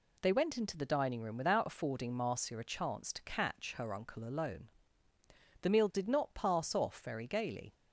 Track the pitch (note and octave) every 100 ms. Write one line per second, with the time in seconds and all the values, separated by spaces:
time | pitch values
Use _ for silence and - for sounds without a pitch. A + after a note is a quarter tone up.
0 | _ - F#3+ G#3 E4 B3 G#3+ D#3+ C#3 D3
1 | C3 A#2+ A2+ A2+ D3+ G#3+ - - D3+ B2+
2 | A#2+ B2 B2 B2 - A2+ A2+ - E3 G#2
3 | - - - - E3+ - - - A#2 G2+
4 | A2+ - A2+ C#3+ D#3 E2+ B2+ _ _ _
5 | _ _ _ - - - F3+ G#3+ G#3+ G3
6 | G3 C#4+ - - G3+ F3 D3+ G#3 G#2 -
7 | - A2+ A#2+ G#3 G3+ F#2 F2+ _ _